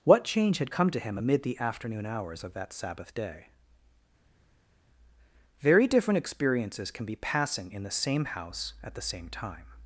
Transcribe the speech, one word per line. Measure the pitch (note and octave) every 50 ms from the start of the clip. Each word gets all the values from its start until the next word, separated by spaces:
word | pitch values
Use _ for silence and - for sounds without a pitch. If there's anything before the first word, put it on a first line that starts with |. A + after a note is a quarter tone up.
| _
What | D#3 G3 A#3+ A#3+
change | - - A3 G#3+ G#3 F3+
had | - C#3+ C3
come | - - F3+ F#3
to | D3+ A#2+
him | - A2+ G#2
amid | G2+ A2+ B2+ C#3+ C#3 -
the | B2 A#2+ -
afternoon | A#2+ A#2 A2 - - A#2 A2 G#2+ G#2
hours | G#2+ A2 A2+ G2 E2+ E2 E2+ -
of | F#2 -
that | F#2+ F#2+ - -
Sabbath | - - F2+ F2 F2+ F2 - -
day? | A#2+ A2 F2+ D#2 E2+ - - _ _ _ _ - _ _ _ _ _ _ _ _ _ _ _ _ _ _ _ _ _ _ _ _ _ _ _ _ _ - - _ - - _ _ - - _ _ _
Very | C#3+ D3 E3 G3+ B3+
different | B3+ C4 B3 - - G#3
experiences | F3 - - - _ C#3+ C3+ B2+ B2 A2+ G2+ - - G2+ -
can | - - A#2
be | G#2 A2
passing | - - - - D3 D3 C#3+ - - F#2 F#2
in | G2 G2+ G2
the | G2
same | - - - C#3+ C3+ D3+ D3
house | - - - E2+ E2+ - - - - - -
at | - - -
the | -
same | - - - F2+ F2
time. | E2+ - - - G2+ E2+ E2+ F2 - - - -